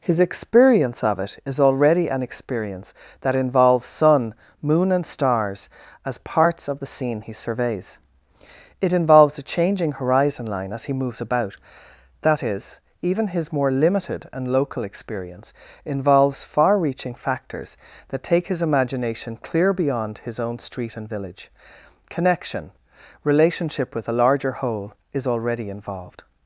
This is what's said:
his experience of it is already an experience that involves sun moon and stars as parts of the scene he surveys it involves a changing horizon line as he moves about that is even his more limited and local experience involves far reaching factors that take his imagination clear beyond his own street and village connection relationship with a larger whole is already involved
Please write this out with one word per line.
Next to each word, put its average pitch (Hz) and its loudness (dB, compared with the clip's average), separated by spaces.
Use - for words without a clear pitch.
his 165 0
experience 185 4
of 104 0
it 98 -6
is 135 -4
already 143 4
an 131 -2
experience 107 -6
that 131 0
involves 127 4
sun 139 4
moon 165 2
and 180 0
stars 110 -2
as 131 -6
parts - 0
of 143 -6
the 135 -8
scene 120 -4
he 110 -12
surveys 113 -4
it 180 0
involves 156 6
a 135 -8
changing 175 -2
horizon 131 0
line 95 -6
as 110 -6
he 139 -4
moves 131 -4
about 113 -4
that 156 0
is 104 -6
even 190 -2
his 170 -4
more 139 0
limited 143 0
and 127 -4
local 131 0
experience 95 -10
involves 139 2
far 185 2
reaching 131 -4
factors - -8
that - -8
take 175 0
his 165 -4
imagination 127 -2
clear 185 0
beyond 123 -2
his 113 -8
own 120 -4
street - -6
and 110 -10
village 101 -10
connection 170 -2
relationship 151 0
with 113 -6
a 117 0
larger 135 2
whole 107 -6
is 131 -4
already 117 -2
involved 95 -12